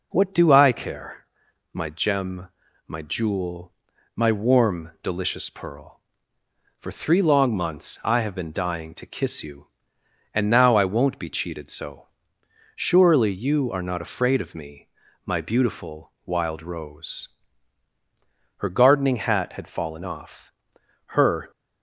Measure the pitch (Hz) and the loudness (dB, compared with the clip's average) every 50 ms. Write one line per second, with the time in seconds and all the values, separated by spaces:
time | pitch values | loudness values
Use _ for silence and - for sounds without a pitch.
0 | _ _ - 165 196 190 - - 175 160 139 139 143 135 - - - - 73 71 | _ _ 0 0 0 2 4 4 6 8 8 8 8 6 4 0 -6 -8 -8 -8
1 | - - - - _ _ _ _ _ _ _ _ _ _ _ 92 82 78 76 - | -12 -14 -16 -18 _ _ _ _ _ _ _ _ _ _ _ -8 -8 -6 -6 -4
2 | - 104 101 98 95 92 92 90 92 - _ _ _ _ _ _ _ - 90 80 | -2 -2 -2 -2 -4 -6 -8 -10 -12 -16 _ _ _ _ _ _ _ -10 -10 -10
3 | 78 76 - - 113 107 101 95 90 87 87 87 90 - _ _ _ _ _ _ | -8 -8 -4 -2 -2 0 0 -2 -4 -4 -6 -10 -14 -16 _ _ _ _ _ _
4 | _ _ _ - 117 113 110 101 104 120 131 127 117 107 90 85 80 80 _ _ | _ _ _ 2 2 2 2 2 2 4 4 4 4 2 0 -4 -8 -12 _ _
5 | - 95 87 90 90 - - 87 - - _ - - 78 71 73 73 - - _ | -6 -4 -4 -2 -4 -4 -6 -6 -10 -10 _ -10 -12 -10 -10 -12 -16 -20 -20 _
6 | _ _ _ _ _ _ _ _ _ _ _ _ _ _ _ _ - 90 - - | _ _ _ _ _ _ _ _ _ _ _ _ _ _ _ _ -12 -12 -10 -8
7 | - - 165 196 190 156 147 139 135 127 110 92 87 80 78 73 - - - - | 0 2 2 4 4 4 4 4 4 2 2 0 -2 -2 -4 -6 -10 -10 -10 -6
8 | - 110 117 120 113 107 92 92 85 80 78 101 90 90 85 82 80 80 80 - | -2 0 0 0 0 -2 -4 -6 -8 -4 -4 -4 -2 -2 -4 -6 -8 -10 -12 -16
9 | - _ - - 135 - - - - 76 71 71 73 _ _ _ _ _ _ _ | -16 _ -6 -4 -4 -4 -4 -6 -8 -10 -14 -14 -20 _ _ _ _ _ _ _
10 | _ _ _ _ _ _ _ 107 104 104 113 123 127 127 117 104 98 95 98 117 | _ _ _ _ _ _ _ -2 0 4 4 6 6 6 6 4 4 2 2 0
11 | 131 139 - - - 80 - - - 90 78 76 69 - - - 80 73 69 73 | 0 0 -2 -6 -12 -8 -8 -8 -6 -6 -8 -10 -8 -8 -6 -6 -6 -8 -10 -14
12 | - _ _ _ _ _ _ _ _ _ _ _ _ _ _ - - - 170 180 | -20 _ _ _ _ _ _ _ _ _ _ _ _ _ _ -8 -4 2 6 6
13 | 185 175 160 135 113 104 95 92 113 139 151 151 135 113 92 92 90 90 90 87 | 6 6 6 4 4 2 0 -2 -2 -2 0 0 0 -2 -2 -4 -2 -2 -4 -4
14 | 82 - - - 127 127 135 127 90 - - 82 73 71 71 71 _ _ _ _ | -6 -8 -4 -2 0 2 2 0 -2 -6 -10 -12 -12 -12 -16 -18 _ _ _ _
15 | _ _ _ _ _ 107 90 85 78 - 113 123 131 107 - - 95 82 78 78 | _ _ _ _ _ -4 -4 -4 -2 0 0 2 2 0 -2 -6 -12 -12 -12 -12
16 | 80 _ _ _ _ - 87 87 85 80 80 78 80 85 87 82 78 76 73 76 | -16 _ _ _ _ -4 -2 -2 -2 -2 -4 -6 -8 -8 -8 -8 -8 -10 -14 -14
17 | - - - - - - _ _ _ _ _ _ _ _ _ _ _ _ _ _ | -12 -12 -10 -10 -12 -14 _ _ _ _ _ _ _ _ _ _ _ _ _ _
18 | _ _ _ _ _ _ _ _ _ _ _ _ - 95 92 120 123 135 147 143 | _ _ _ _ _ _ _ _ _ _ _ _ -6 -4 2 4 6 6 6 4
19 | 139 135 127 110 - - 107 98 90 - - - 87 - - - 85 80 78 82 | 2 -2 -2 -2 0 0 0 0 -2 -4 -8 -14 -14 -8 -6 -4 -4 -4 -6 -6
20 | 92 92 82 73 - - - - - _ _ _ _ _ _ _ _ _ _ _ | -8 -8 -8 -8 -12 -18 -20 -20 -20 _ _ _ _ _ _ _ _ _ _ _
21 | _ _ - - 139 110 85 80 - - _ _ _ _ _ _ | _ _ 2 2 2 4 2 -2 -6 -12 _ _ _ _ _ _